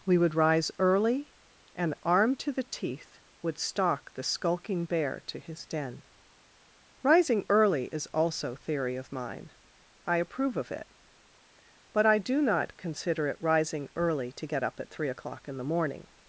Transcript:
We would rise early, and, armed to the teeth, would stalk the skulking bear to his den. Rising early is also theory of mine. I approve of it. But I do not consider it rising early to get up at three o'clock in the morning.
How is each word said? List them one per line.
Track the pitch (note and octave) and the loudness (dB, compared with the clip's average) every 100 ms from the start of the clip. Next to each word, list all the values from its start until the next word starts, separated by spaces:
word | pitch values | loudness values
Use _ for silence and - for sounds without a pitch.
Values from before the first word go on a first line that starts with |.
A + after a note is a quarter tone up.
We | - F3+ | 4 4
would | E3+ | 4
rise | D#3 D#3+ D#3+ D#3+ - | 4 4 4 0 0
early, | F#3 G3 A3 C4 C#4+ _ _ _ _ | 2 4 2 0 -6 _ _ _ _
and, | - E3+ - | -4 -4 -2
armed | E3 F3+ A3+ C4+ | 2 4 4 2
to | - | -2
the | C4 | -4
teeth, | - - E3 C3+ - - _ _ | -6 -6 -6 -6 -12 -20 _ _
would | E3+ D3+ | -6 -4
stalk | - - F#3 C#3 - | -4 0 0 0 -6
the | - | -8
skulking | - - E3+ E3+ - F3+ E3+ | -6 -2 -2 -2 -2 -4 0
bear | E3+ C#3+ - - | 0 -2 -4 -10
to | C3+ | -12
his | - D#3+ - | -12 -14 -6
den. | D#3 C3+ B2 _ _ _ _ _ _ _ _ _ _ | -6 -6 -10 _ _ _ _ _ _ _ _ _ _
Rising | C4 E4+ E4+ A3 - | 4 4 6 0 4
early | G#3+ G#3+ D3+ B2 | 4 4 2 -2
is | D#3 - | -6 -4
also | D#3 E3 - C3+ B2 | 0 0 0 -6 -6
theory | - D3 B2+ B2+ | -4 -2 -2 -4
of | C3 | -6
mine. | C3+ B2 - D#3+ _ _ _ _ _ - | -8 -8 -10 -14 _ _ _ _ _ -2
I | E3+ | 0
approve | F3 - C4+ F#3+ | -2 -2 -2 -2
of | B2 | -6
it. | - - _ _ _ _ _ _ _ _ _ _ | -8 -10 _ _ _ _ _ _ _ _ _ _
But | G#3+ G#3+ | 2 4
I | G#3+ | 4
do | G#3 C#4 | 2 0
not | C#4 E3+ - - | 2 2 -2 -6
consider | F3 D#3 F3+ D#3+ D3 | -8 -4 -2 0 -2
it | - | -2
rising | E3 D#3+ D#3+ D3+ C#3 - | 2 2 2 -4 -6 -2
early | E3+ D3+ B2 | 0 0 -4
to | - D3+ | -8 -4
get | C#3+ | -2
up | A#2+ - | -2 -4
at | B2 | -12
three | - D3 | -6 -4
o'clock | B2 - A#2+ - | -4 -8 -10 -10
in | C3+ | -8
the | |
morning. | C3 E3 D#3 - - _ | -2 0 -2 -4 -14 _